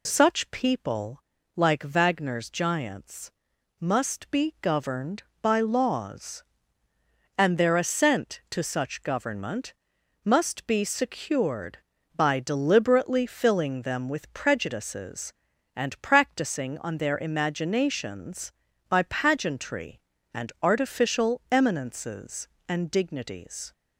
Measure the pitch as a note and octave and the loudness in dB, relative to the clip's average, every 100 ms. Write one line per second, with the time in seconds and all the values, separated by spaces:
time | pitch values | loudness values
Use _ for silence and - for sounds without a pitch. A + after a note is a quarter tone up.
0 | - - D#4 - - - B3+ B3+ - A2 | -2 4 6 4 -6 -2 -2 0 -2 -4
1 | G#2 C3+ _ _ _ - E3 D3+ C#3+ E3+ | -4 -10 _ _ _ 2 4 4 0 2
2 | F3 E3 C#3+ A#2+ - - E3+ E3+ A#2 G2 | 2 2 -4 -6 -6 -4 -2 -2 -4 -10
3 | - - - _ _ _ _ _ E3+ G#3+ | -14 -16 -16 _ _ _ _ _ 0 0
4 | C#4 - - C#4+ D#4 _ F#3 D3+ C#3 B2+ | 0 -8 -4 -2 -2 _ 0 0 -2 -6
5 | C#3 G3+ _ _ A3 A3 A3 B3 B3+ C3+ | -6 -10 _ _ 0 2 2 2 2 0
6 | G2 - - - _ _ _ _ _ _ | -6 -12 -14 -16 _ _ _ _ _ _
7 | _ _ _ - F#3+ E3+ E3+ E3+ F3 - | _ _ _ 2 4 6 4 4 2 2
8 | D4+ G3+ - - _ - D#3+ E3 C3 - | 4 4 -2 -16 _ -6 -4 -4 -4 -6
9 | - B2+ A#2 G2+ G2 G#3+ - _ _ _ | -4 -4 -4 -6 -6 -6 -8 _ _ _
10 | _ _ G3+ C#4 E4+ - - A3 G3+ - | _ _ 2 4 2 -6 -2 0 0 -2
11 | B3+ - - C#4+ F3 A2+ F2 - _ _ | -4 -6 -2 0 0 -2 -8 -12 _ _
12 | _ - D3+ C3+ B2+ C#3+ C#3+ G#3 A3+ B3+ | _ 2 2 2 -2 -2 6 6 6 2
13 | - B3+ B3 - A#3 G3 D3 C3 C3 B2+ | 4 -2 -2 2 2 2 0 -2 -4 -4
14 | B2+ C#3+ - - C#4+ C#4+ - A2 - G2+ | -4 -6 -8 -2 2 2 0 -6 -8 -10
15 | F#2 F2+ - _ _ _ _ - C3+ - | -10 -12 -14 _ _ _ _ -6 -6 -6
16 | - C#4 C4+ - D#3 - C3 D3 E3+ D#3 | 4 4 4 -4 -6 -4 -6 -6 -6 -2
17 | D3+ C#3+ D#3+ D#3 D3+ D3 D#3+ A3+ C#4 - | -2 -2 -2 -2 -2 -2 -2 0 0 -2
18 | G#2+ G2+ F2 F#3 - _ _ _ _ F#3 | -8 -10 -12 -12 -14 _ _ _ _ 0
19 | F3+ - D4 D4+ F3+ C3+ - G2+ D#2+ - | 2 0 2 2 -2 -6 -6 -8 -10 -16
20 | _ _ _ A#2+ A#2+ - E3 A3+ C4+ - | _ _ _ -8 -8 0 2 2 0 0
21 | A#3 - A3+ B3 _ C4 C4 E3 B2 - | 0 2 0 -2 _ 4 4 0 -6 -8
22 | A#2+ G2+ - - - _ - F3 E3+ F#3+ | -10 -10 -10 -12 -12 _ -4 -4 0 0
23 | F3 C#3 A#2 F#2 - - - _ _ | -2 -6 -8 -12 -12 -14 -14 _ _